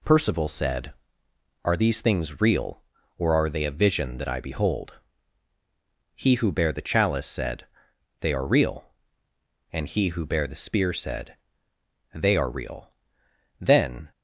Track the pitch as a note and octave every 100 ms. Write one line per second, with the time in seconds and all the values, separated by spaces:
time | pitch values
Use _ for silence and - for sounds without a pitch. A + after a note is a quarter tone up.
0 | - D#3 - E2+ D2+ - C#2 B1+ B1 -
1 | _ _ _ _ _ _ - F2 A2 A2+
2 | A#2 F#2+ D#2+ C#2 A2 E2 G1+ - _ _
3 | _ - E2 D#2+ D#2 D#2 D2+ D2 G2+ -
4 | C2+ B1 C#2 C2 C2+ - G2+ B1+ G1+ -
5 | _ _ _ _ _ _ _ _ _ _
6 | _ - C3 B2 A2 E2+ E2 D2+ - A2+
7 | G2+ C#2 - - B1+ A#1+ - _ _ _
8 | _ _ E2 C#2 C2+ B2+ G#2+ - - _
9 | _ _ _ _ _ _ _ D#2+ D2 G#2+
10 | F#2 E2 D2+ D#2+ C#2 C#2+ - G#2+ F#2 -
11 | D2+ A1+ - - _ _ _ _ _ _
12 | _ E2 G2 F#2 C2 B1+ A1+ - - _
13 | _ _ _ _ _ _ F#2 C#3 C#2+ A#1+
14 | D2+ _